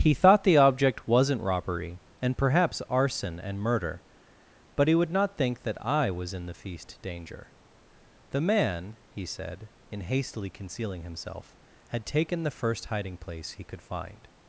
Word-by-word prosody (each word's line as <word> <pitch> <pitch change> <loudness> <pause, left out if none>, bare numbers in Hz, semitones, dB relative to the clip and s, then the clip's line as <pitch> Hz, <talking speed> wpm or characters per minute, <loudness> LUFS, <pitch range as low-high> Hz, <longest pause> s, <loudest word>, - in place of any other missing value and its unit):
He 155 -2 +5
thought 195 +2 +8
the 180 -6 +7
object 135 -2 +5
wasn't 125 +1 +4
robbery, 90 -2 -3 0.2
and 125 0 +1
perhaps 150 +7 +3
arson 125 -10 0
and 100 +2 -7
murder, 105 -8 -1 0.7
but 145 - +4
he 160 - +6
would 170 0 +2
not 200 +1 +1
think 125 - -1
that 110 -2 -5
I 145 +1 +2
was 90 0 -5
in 90 -2 -7
the 85 - -9
feast 90 -4 -12
danger. 85 -3 -11 0.8
"The 140 - -1
man," 110 - +1
he 95 - -9
said, 90 +4 -9 0.2
"in 105 - -7
hastily 110 0 -3
concealing 95 -1 -8
himself 85 -2 -11 0.4
had 120 -2 -5
taken 165 +3 0
the 155 - 0
first 115 -5 -3
hiding 100 -4 -5
place 80 -6 -10
he - - -13
could - - -13
find." - - -10
115 Hz, 165 wpm, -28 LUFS, 90-140 Hz, 0.8 s, thought